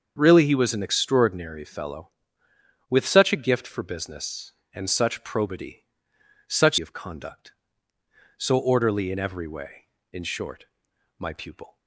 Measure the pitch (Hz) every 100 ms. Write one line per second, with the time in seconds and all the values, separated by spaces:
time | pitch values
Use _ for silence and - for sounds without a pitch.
0 | _ - 151 170 143 139 120 110 98 -
1 | - 131 113 90 82 78 76 - 73 73
2 | 87 _ _ _ _ _ _ _ _ 127
3 | - 190 190 160 127 123 - - 92 87
4 | - 73 - - - _ _ 101 95 -
5 | 117 - - 110 104 90 65 - _ _
6 | _ _ _ _ _ - 156 - 82 -
7 | 92 80 - - - _ _ _ _ _
8 | _ _ _ _ - 131 127 127 113 104
9 | 92 95 98 90 80 78 71 - _ _
10 | _ 90 85 - 85 - - _ _ _
11 | _ _ 85 80 80 - - _